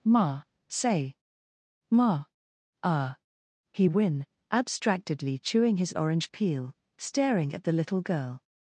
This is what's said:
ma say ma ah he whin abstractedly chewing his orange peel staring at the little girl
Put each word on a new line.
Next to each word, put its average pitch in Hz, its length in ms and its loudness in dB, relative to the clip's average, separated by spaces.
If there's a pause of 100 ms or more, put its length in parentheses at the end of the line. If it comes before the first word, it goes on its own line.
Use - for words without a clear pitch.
ma 180 380 2 (260)
say 156 480 -2 (720)
ma 226 340 2 (600)
ah 143 340 0 (540)
he 190 140 2
whin 170 420 2 (280)
abstractedly 175 880 -2
chewing 226 380 2
his 175 180 -2
orange 160 360 0
peel 139 420 -4 (240)
staring 220 560 -2
at - 120 -12
the 165 80 0
little 165 280 0
girl 135 400 -4 (220)